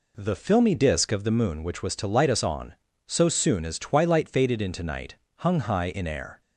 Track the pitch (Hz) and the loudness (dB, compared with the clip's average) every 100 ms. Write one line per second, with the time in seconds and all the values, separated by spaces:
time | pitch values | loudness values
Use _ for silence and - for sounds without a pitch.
0 | _ - 104 101 - 220 233 165 135 82 | _ -8 -4 -4 2 4 4 4 4 4
1 | - 101 107 113 107 78 82 - 113 - | 0 -2 0 0 0 -2 -6 -6 -6 -6
2 | 104 113 151 110 101 71 60 - _ _ | 0 2 2 2 -2 -4 -10 -18 _ _
3 | _ - 170 - 165 101 80 - - 143 | _ 0 2 2 0 0 -2 -8 0 0
4 | 170 165 - 139 131 117 98 85 85 67 | 2 0 0 0 0 0 -4 -4 -6 -8
5 | 64 - _ _ 175 180 110 95 87 101 | -10 -18 _ _ 0 0 0 -2 -2 -4
6 | 85 73 - - _ | -4 -6 -10 -16 _